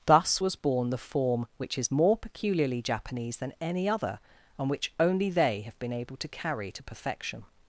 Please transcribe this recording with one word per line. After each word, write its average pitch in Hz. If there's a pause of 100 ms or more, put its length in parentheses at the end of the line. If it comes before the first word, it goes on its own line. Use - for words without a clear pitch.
Thus 160
was 190
born 123
the 127
form 123 (100)
which -
is 127
more 165
peculiarly 160
Japanese 120
than 135
any 180
other, 208 (380)
and 135
which -
only 190
they 143
have 110
been 120
able 123
to -
carry 113
to -
perfection. - (220)